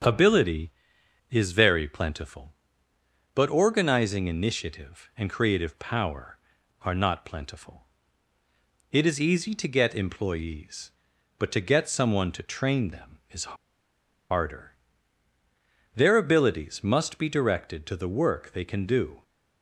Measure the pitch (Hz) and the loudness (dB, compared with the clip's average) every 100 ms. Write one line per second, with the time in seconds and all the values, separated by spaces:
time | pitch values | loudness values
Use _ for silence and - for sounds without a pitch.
0 | 123 110 196 214 98 80 82 _ _ _ | 2 4 4 6 2 -2 -8 _ _ _
1 | _ _ _ 117 95 90 107 82 76 - | _ _ _ 0 0 4 6 4 -2 -4
2 | 82 76 - - 73 _ _ _ _ _ | -4 -4 -12 -14 -20 _ _ _ _ _
3 | _ _ _ - 143 151 208 220 165 123 | _ _ _ 0 2 4 2 2 2 2
4 | 107 101 90 85 107 - 82 - 71 - | 2 -2 -2 -2 -2 -4 -8 -12 -18 -20
5 | - - 98 - 113 95 82 _ - 117 | -20 -8 -6 0 2 2 -2 _ -6 -4
6 | 95 69 - - _ _ _ _ 98 90 | -4 -6 -16 -20 _ _ _ _ -4 0
7 | 98 85 - 82 73 - - - _ _ | 0 0 -8 -12 -12 -16 -20 -20 _ _
8 | _ _ _ _ _ _ _ _ _ 135 | _ _ _ _ _ _ _ _ _ 2
9 | 160 143 156 180 - - 156 131 120 113 | 2 2 2 2 -2 -6 -2 2 2 0
10 | 95 - 98 82 82 76 - - - _ | -4 -4 -4 -4 -6 -10 -12 -18 -18 _
11 | _ _ _ _ 104 120 92 147 - - | _ _ _ _ -2 -2 2 2 2 0
12 | 123 101 90 - - - 135 139 98 - | 2 2 0 -4 -12 -4 -2 0 -2 -8
13 | - - _ 87 - - _ _ _ _ | -18 -20 _ -14 -14 -14 _ _ _ _
14 | _ _ _ 92 78 69 - _ _ _ | _ _ _ -2 -2 -8 -20 _ _ _
15 | _ _ _ _ _ _ _ _ _ 104 | _ _ _ _ _ _ _ _ _ 2
16 | 160 226 147 160 127 80 73 - 101 131 | 4 4 4 4 4 0 -10 -6 0 0
17 | 160 - 156 147 117 90 - 82 76 92 | 0 -6 -4 0 0 -2 -4 -14 -8 -6
18 | 90 107 160 73 - - 90 101 95 127 | -4 -2 -2 -2 -8 -10 -6 -6 -2 -2
19 | 78 - _ _ _ _ | -2 -10 _ _ _ _